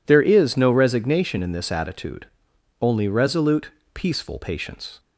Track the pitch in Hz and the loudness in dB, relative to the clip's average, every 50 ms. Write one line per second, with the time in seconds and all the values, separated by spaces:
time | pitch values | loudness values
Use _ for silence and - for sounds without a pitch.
0 | _ - 147 147 - - 208 208 156 117 - 135 127 127 120 127 131 127 123 117 | _ 6 4 6 6 6 6 6 4 4 2 2 2 4 4 4 4 2 2 -2
1 | 107 127 151 175 185 - - 101 90 90 85 85 87 - 90 80 80 78 - - | -2 0 -2 -2 -2 -2 -4 -4 -4 -4 -4 -6 -4 -4 -4 -4 -4 -6 -8 -10
2 | - 78 - - - _ _ _ _ _ _ _ _ _ _ _ 120 120 117 107 | -10 -10 -12 -12 -16 _ _ _ _ _ _ _ _ _ _ _ -2 0 0 0
3 | 104 101 98 113 131 139 - 170 151 151 151 156 - - _ _ _ _ _ - | 0 0 0 0 0 0 0 0 0 2 0 0 -2 -8 _ _ _ _ _ -6
4 | - 180 156 - - - 69 67 - - 85 76 - - - - - - - _ | -4 -4 -4 -4 -8 -10 -12 -10 -8 -8 -8 -8 -8 -12 -12 -16 -18 -18 -20 _
5 | _ _ _ | _ _ _